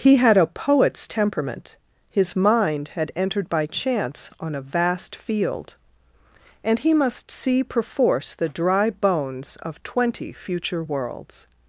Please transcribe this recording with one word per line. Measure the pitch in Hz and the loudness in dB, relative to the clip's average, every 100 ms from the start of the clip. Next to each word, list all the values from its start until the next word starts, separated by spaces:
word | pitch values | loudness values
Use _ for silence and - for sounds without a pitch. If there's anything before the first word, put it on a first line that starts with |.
He | 269 | 8
had | 269 247 | 6 6
a | 196 160 | 6 4
poet's | - - 285 156 - | 0 0 4 4 0
temperament, | - - 208 160 135 - - - _ _ _ | -6 -2 -2 -2 -6 -8 -14 -20 _ _ _
his | 202 190 | 0 0
mind | 185 196 233 185 147 147 | 2 2 4 0 -2 -6
had | - 156 | -4 -4
entered | - 190 202 175 | -2 -2 -2 -2
by | 160 156 | -2 -2
chance | - 262 233 127 - - - | -4 -2 -2 -2 -6 -16 -10
on | 165 | -6
a | 143 135 | -6 -4
vast | 170 175 175 - | 0 0 0 -8
field; | - - 214 165 - - - _ _ _ _ _ _ - _ | -12 -6 -2 -2 -4 -10 -20 _ _ _ _ _ _ -20 _
and | 214 226 | -2 0
he | 311 | 2
must | 311 269 - - | 2 2 -2 -8
see | - 254 254 | -4 0 0
perforce | 254 240 214 - 233 127 - | 0 -4 -4 0 2 2 -4
the | - 160 | -6 -4
dry | 143 175 190 220 | 0 0 2 0
bones | 220 196 170 135 131 139 - | 2 0 2 -2 -8 -12 -10
of | 165 151 | -12 -10
twenty | - 247 240 - 110 | -4 0 0 -2 -10
future | - - 175 - 170 | -10 -6 -4 -4 -6
worlds. | 156 143 120 - 151 - - _ | -4 -4 -4 -8 -14 -18 -20 _